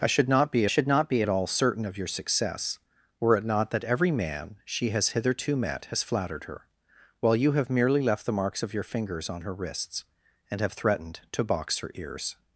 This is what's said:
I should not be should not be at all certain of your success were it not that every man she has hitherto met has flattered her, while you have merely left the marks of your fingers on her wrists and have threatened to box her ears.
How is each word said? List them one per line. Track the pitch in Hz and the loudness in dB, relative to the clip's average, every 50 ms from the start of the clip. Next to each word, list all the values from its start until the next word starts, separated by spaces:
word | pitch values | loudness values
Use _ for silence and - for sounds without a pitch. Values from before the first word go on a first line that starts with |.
| - | 2
I | |
should | 131 - - 127 | 2 4 2 4
not | 127 135 131 147 139 | 4 6 4 4 4
be | - 120 107 | 2 2 2
should | 101 - - 131 | 4 2 2 2
not | 139 143 143 156 _ | 4 2 2 2 _
be | 135 117 | 0 0
at | 107 101 | 2 2
all | 95 95 92 | 2 0 0
certain | 90 - - 131 123 107 107 110 | -2 0 2 2 2 2 0 -6
of | 101 92 101 | -6 -4 -6
your | 92 | -6
success | 85 - - - - - - 117 92 85 - - - - - _ _ _ _ _ _ _ _ | -6 -6 -8 -4 -2 -2 -2 -2 -2 -4 -6 -8 -8 -8 -10 _ _ _ _ _ _ _ _
were | 117 117 113 | 4 4 6
it | 101 104 | 4 4
not | 113 110 107 110 - | 0 2 0 2 0
that | - 107 - | -2 -4 0
every | 110 123 131 175 180 | 0 0 2 2 2
man | 156 120 90 78 73 73 76 - 104 - _ | 2 0 0 -2 -4 -6 -8 -10 -14 -18 _
she | - - - 123 113 | -10 -4 -2 -2 0
has | 101 110 98 - | 0 0 0 0
hitherto | - 120 113 127 127 - - - 147 | -2 0 0 0 0 0 -2 -2 0
met | 131 117 80 69 - - | 0 -2 -2 -4 -6 -8
has | - 117 - | -6 -6 -6
flattered | - - 120 104 92 87 82 73 - | -4 -2 -2 -2 -2 -4 -8 -8 -10
her, | - 78 - _ _ _ _ _ _ _ _ - _ _ _ | -12 -14 -14 _ _ _ _ _ _ _ _ -20 _ _ _
while | - 113 113 | 4 4 4
you | 117 131 151 | 6 4 4
have | 143 143 131 - | 4 2 0 2
merely | 131 123 120 127 139 143 | 2 4 4 4 4 4
left | 135 120 107 - - | 4 2 0 2 0
the | - 110 | -2 0
marks | 101 95 98 - - - | 0 0 -2 -2 -4 -6
of | 101 107 | -4 -4
your | 107 95 | -6 -6
fingers | - - 117 110 98 90 80 78 - | -4 -4 -4 -4 -2 -4 -6 -6 -8
on | 87 85 78 | -8 -8 -6
her | 101 92 | -8 -6
wrists | 95 92 80 - - - - - - - _ _ _ _ _ _ _ _ _ | -6 -6 -6 -6 -8 -10 -8 -10 -14 -14 _ _ _ _ _ _ _ _ _
and | 104 98 | -4 -2
have | 107 95 - | -2 -4 -4
threatened | - - 110 104 - 82 82 78 - - _ - | 0 2 2 2 2 -2 -12 -14 -14 -14 _ -4
to | - 120 | -4 0
box | 104 95 80 76 - - - | 0 0 0 0 -4 -6 -6
her | - - - | -6 -10 -10
ears. | - 82 71 64 67 - - - _ _ _ _ | -10 -8 -8 -8 -8 -8 -10 -12 _ _ _ _